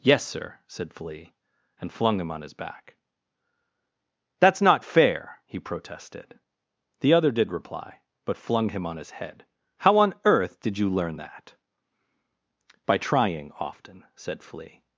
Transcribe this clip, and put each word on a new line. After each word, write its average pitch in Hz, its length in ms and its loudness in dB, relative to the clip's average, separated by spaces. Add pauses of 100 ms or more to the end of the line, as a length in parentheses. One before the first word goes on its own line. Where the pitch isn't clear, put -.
"Yes, 131 220 6
sir," - 420 -12
said - 260 -10
Flea, 80 400 -14 (460)
and 92 140 -10
flung 110 260 0
him 82 120 -6
on 78 100 -10
his 76 120 -14
back. - 440 -16 (1400)
"That's 185 220 4
not 175 220 4
fair," 107 640 2
he - 140 -10
protested. - 800 -12 (640)
The 143 120 4
other 160 180 4
did 110 200 0
reply, - 480 -12 (260)
but - 120 -4
flung 113 320 -2
him 92 160 -6
on 85 120 -6
his 76 140 -14
head. - 340 -14 (320)
"How 208 200 4
on 208 180 4 (100)
earth 123 340 2
did 104 200 -4
you 101 100 2
learn 85 300 -2
that?" - 380 -16 (1300)
"By 101 100 2
trying 90 640 -2
often," - 460 -12 (100)
said - 260 -10
Flea. - 420 -18 (140)